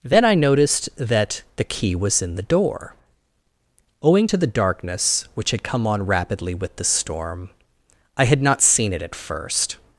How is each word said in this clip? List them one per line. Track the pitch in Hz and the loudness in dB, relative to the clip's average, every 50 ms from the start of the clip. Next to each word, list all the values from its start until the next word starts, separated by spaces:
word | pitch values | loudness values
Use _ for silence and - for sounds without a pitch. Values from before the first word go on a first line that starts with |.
| - | 0
Then | 123 156 220 240 | 4 4 4 6
I | 226 208 | 6 4
noticed | 165 147 139 139 143 147 139 - - - - _ | 4 4 4 6 4 4 2 2 -2 -4 -8 _
that | - 135 110 117 107 104 - - - - _ _ | -8 -2 0 2 2 2 0 -4 -10 -10 _ _
the | - 113 | -6 -4
key | _ - - - 98 90 | _ -4 -2 -2 -2 0
was | 87 98 101 - - | 0 0 0 0 0
in | 95 87 87 | -2 -2 -6
the | 95 | -8
door. | 110 - 165 180 202 - - 82 82 - - _ _ _ _ _ _ _ _ _ _ _ _ _ _ _ _ _ _ _ _ _ | -2 0 2 2 2 0 -2 -6 -12 -16 -20 _ _ _ _ _ _ _ _ _ _ _ _ _ _ _ _ _ _ _ _ _
Owing | - 151 175 202 220 | 2 4 4 4 4
to | 214 - | 2 2
the | 180 175 | 0 0
darkness, | 120 - 117 101 95 90 - - 90 87 - - - - - - - _ | 0 0 0 0 0 0 -2 -6 -8 -6 -2 -2 -2 -2 -2 -6 -8 _
which | 110 104 - | -6 -4 -4
had | - 107 | -4 -4
come | - - - 123 113 | -4 -4 -4 -2 0
on | 110 107 101 98 | 0 0 0 0
rapidly | 95 98 90 87 - 104 - 87 90 90 | 0 0 0 0 -2 -6 -6 -4 -6 -4
with | 90 95 87 _ | -6 -6 -8 _
the | - 95 | -6 -4
storm, | - - - - - 78 80 80 82 85 90 90 95 _ _ _ _ _ _ _ _ _ _ _ _ _ | -2 -2 -2 -4 -6 -8 -8 -6 -8 -10 -10 -12 -16 _ _ _ _ _ _ _ _ _ _ _ _ _
I | - 135 | 0 2
had | 120 147 139 | 4 4 4
not | 139 139 135 - | 4 2 2 4
seen | - - - - 113 101 90 | 4 2 2 2 0 -2 -2
it | 82 | -4
at | 85 - - | -6 -10 -12
first. | - - - 78 78 - - - - - - - - _ _ _ | -16 -10 -10 -10 -10 -8 -6 -4 -4 -4 -4 -8 -16 _ _ _